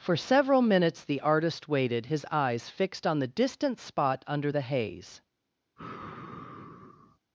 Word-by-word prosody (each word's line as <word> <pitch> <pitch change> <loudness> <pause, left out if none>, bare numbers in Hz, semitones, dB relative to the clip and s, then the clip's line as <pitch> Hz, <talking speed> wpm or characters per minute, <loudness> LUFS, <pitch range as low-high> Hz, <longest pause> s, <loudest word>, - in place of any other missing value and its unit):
For 175 -2 0
several 270 - +4
minutes 185 -8 +3
the 140 -2 -3
artist 155 +1 +1
waited, 125 -5 -1
his 155 +1 -3
eyes 125 -6 -1
fixed 190 0 -4
on 160 -4 +1
the 130 -2 -1
distant 250 - -1
spot 130 -2 -2
under 145 0 -2
the 145 0 -1
haze. 130 -5 -6
150 Hz, 130 wpm, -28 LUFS, 135-190 Hz, -, several